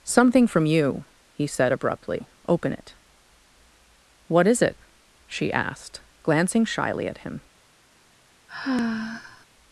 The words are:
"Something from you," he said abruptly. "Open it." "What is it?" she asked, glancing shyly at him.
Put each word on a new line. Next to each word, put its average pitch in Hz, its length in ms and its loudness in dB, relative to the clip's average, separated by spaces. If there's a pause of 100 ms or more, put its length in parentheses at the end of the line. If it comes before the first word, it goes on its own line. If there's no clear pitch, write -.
"Something 247 440 4
from 160 180 2
you," 151 400 0 (260)
he 147 160 -4
said 127 240 0
abruptly. - 560 -4 (200)
"Open 175 260 0
it." - 220 -16 (1300)
"What 175 200 4
is 240 140 4
it?" - 160 0 (500)
she - 260 -6
asked, - 480 -6 (220)
glancing 180 420 2
shyly 110 420 -4
at - 120 -10
him. - 220 -12 (2250)